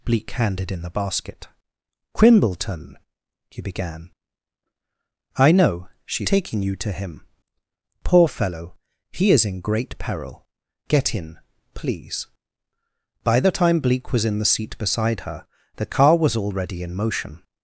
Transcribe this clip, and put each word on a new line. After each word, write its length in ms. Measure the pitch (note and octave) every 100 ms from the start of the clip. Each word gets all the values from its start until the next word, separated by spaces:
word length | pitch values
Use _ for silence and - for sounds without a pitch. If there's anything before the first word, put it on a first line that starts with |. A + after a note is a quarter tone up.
Bleak 260 | - A2+ -
handed 400 | - A2 F#2+ F#2
in 100 | F2+
the 80 | E2+
basket. 580 | G2+ G2 - - - - _ _ _ _ _ _
"Quimbleton" 800 | - A3+ A3+ A#2 F2+ - E2 C#2 - _ _ _ _ _
he 120 | -
began. 500 | F#2 - F2 D#2+ E2 _ _ _ _ _ _ _ _ _ _ _ _
"I 160 | - C#3
know," 380 | F#3 C#3+ F2 F2+ _
she 200 | - -
taking 380 | G#2 G3 - G#2+
you 140 | G2 F#2+
to 140 | A2+
him. 340 | E2+ F#2+ C#2 - _ _ _ _ _ _ _
Poor 240 | - F3+ E3+
fellow, 480 | - G2 E2 F2 - _ _ _
he 200 | - G3+
is 140 | D#3+ A2
in 140 | F#2
great 380 | F#2+ G#2+ B2+ -
peril. 480 | - F2+ C#2 B1+ _ _ _ _ _
Get 260 | C#3+ -
in, 260 | G#2 D#2+ D#2+ _ _ _
please." 540 | - D3 F2+ - - - _ _ _ _ _ _ _ _ _
By 160 | - A#2+
the 120 | F3
time 280 | - E3+ E3+
Bleak 320 | B2+ B2+ -
was 140 | A#2 A2
in 140 | G#2
the 60 | G#2
seat 320 | - A2 -
beside 440 | G2+ - A2 A2
her, 240 | - D#2 - _ _ -
the 100 | G#2+
car 320 | - C#3+ E3+
was 180 | D3+ A2
already 460 | G2+ F#2+ F2+ F2
in 140 | F2 F2+
motion. 480 | A2 - - D#2 _ _